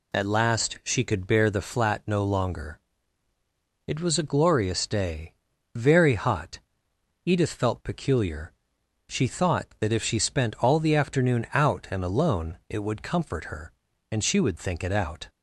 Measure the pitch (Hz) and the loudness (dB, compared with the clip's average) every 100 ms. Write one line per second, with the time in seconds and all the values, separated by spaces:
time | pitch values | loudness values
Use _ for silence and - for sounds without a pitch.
0 | _ 101 101 107 117 113 - - - - | _ -4 0 2 2 0 -4 -8 -4 -4
1 | 117 101 95 113 110 98 - 123 110 104 | -2 -2 2 4 4 2 -4 -2 0 -2
2 | - 104 101 98 92 82 78 - _ _ | -2 -2 0 0 -2 -4 -10 -14 _ _
3 | _ _ _ _ _ _ _ _ - 147 | _ _ _ _ _ _ _ _ -8 -4
4 | 170 160 151 143 170 147 92 90 - 107 | -2 -2 0 2 4 4 2 -2 -2 -2
5 | 90 78 78 _ _ _ _ 120 120 165 | -2 -6 -12 _ _ _ _ 0 4 6
6 | 160 107 131 85 - - _ _ _ _ | 6 4 0 -2 -6 -18 _ _ _ _
7 | _ _ - 180 160 - 120 - - - | _ _ 0 2 2 0 -2 -2 -8 -6
8 | - 127 95 78 78 _ _ _ _ _ | 0 2 0 -4 -10 _ _ _ _ _
9 | _ - 127 - 180 131 - _ 107 110 | _ -2 -2 0 0 0 -4 _ -2 0
10 | - 113 - - 117 - 120 156 156 151 | -2 -2 -2 0 -2 0 2 2 2 2
11 | 139 139 127 120 - 131 147 98 - 98 | 0 0 2 0 0 2 2 0 -4 -4
12 | 90 104 175 95 80 85 _ 110 104 107 | -2 0 0 0 -4 -10 _ -6 -4 -6
13 | - 175 - 85 - 85 78 _ _ _ | -2 -4 -2 -8 -8 -12 -14 _ _ _
14 | _ 107 - 202 139 85 - 87 90 101 | _ -2 0 2 2 0 -6 -4 -2 0
15 | 87 78 - _ | -2 -8 -18 _